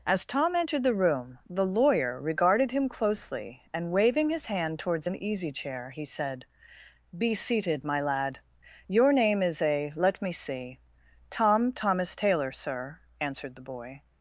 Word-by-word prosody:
As 190 0 +5
Tom 320 +6 +1
entered 325 -5 0
the 250 -2 +2
room, 140 -10 0
the 190 +2 -1
lawyer 190 - +2
regarded 180 - +3
him 270 0 0
closely, 210 - -2
and 170 +1 -5
waving 245 - +3
his 325 -1 -2
hand 165 -7 -3
towards 170 -2 -2
an 180 +2 -3
easy 195 -6 -3
chair, 130 -2 -7
he 150 +1 -9
said, 135 -3 -3 0.7
"Be 230 +3 0
seated, 200 - +1
my 145 -1 -1
lad. 135 -2 -2 0.5
Your 235 +8 +5
name 215 -7 +4
is 170 -3 0
a' 145 -1 0
let 185 +3 +2
me 185 -3 -3
see" 130 -5 -2 0.5
"Tom 220 +3 +3
Thomas 185 -5 +1
Taylor, 170 -10 +1
sir," 130 +2 -5 0.2
answered 140 -2 -4
the 130 - -17
boy. 130 +2 -12
175 Hz, 160 wpm, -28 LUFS, 140-215 Hz, 0.7 s, As